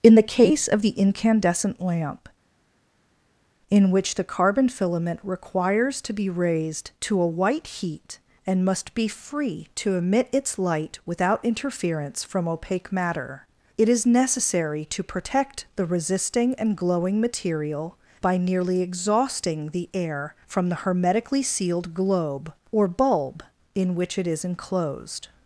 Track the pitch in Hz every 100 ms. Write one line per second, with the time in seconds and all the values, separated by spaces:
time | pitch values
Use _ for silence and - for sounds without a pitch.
0 | 233 220 220 - 262 302 - 214 208 -
1 | 196 196 226 220 185 175 202 - 185 170
2 | 151 - - _ _ _ _ _ _ _
3 | _ _ _ _ _ _ _ 202 196 190
4 | 185 - 180 - 185 202 254 - 185 170
5 | 170 170 202 185 - 190 180 208 262 262
6 | - 214 190 175 175 165 160 156 - _
7 | - 196 175 165 190 311 - - 180 156
8 | _ - _ _ - 185 185 185 - -
9 | 220 - - 294 277 156 156 - 208 185
10 | 175 196 - 269 269 - 185 160 156 -
11 | - 170 185 214 233 220 277 - 175 160
12 | 147 - - 190 170 165 - 185 - 190
13 | 175 165 127 135 _ _ _ - 220 240
14 | 240 240 262 254 - 180 160 151 156 -
15 | 170 185 - 269 269 - - - 175 175
16 | 156 190 - 240 240 262 226 202 175 175
17 | 185 208 240 - 180 156 151 147 165 -
18 | _ _ 185 185 180 185 180 185 180 180
19 | 190 214 262 - 180 156 151 175 170 190
20 | 170 143 147 _ _ 196 180 170 196 180
21 | 180 208 233 277 262 - 185 175 175 165
22 | 190 190 156 139 160 - _ 220 196 175
23 | 269 180 135 - - _ _ 196 185 175
24 | 180 - 175 160 180 175 - 185 160 -
25 | - - - _